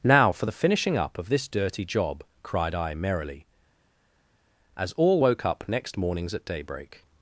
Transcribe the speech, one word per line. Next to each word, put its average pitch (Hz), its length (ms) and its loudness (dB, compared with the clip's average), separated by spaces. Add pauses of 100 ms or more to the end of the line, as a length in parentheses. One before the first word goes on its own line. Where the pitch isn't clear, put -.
"Now 131 280 8
for - 140 -4
the 90 80 -2
finishing 185 460 0
up 80 200 -2
of 90 120 -8
this 139 180 0
dirty 98 380 -2
job," 80 380 -2 (200)
cried 82 300 -2
I, 82 220 -4
merrily, 78 520 -4 (1300)
as 92 200 -6
all 175 240 4
woke 127 260 2
up 85 220 -2
next 113 300 -4
mornings 87 380 -2
at - 100 -8
daybreak. 69 600 -10 (160)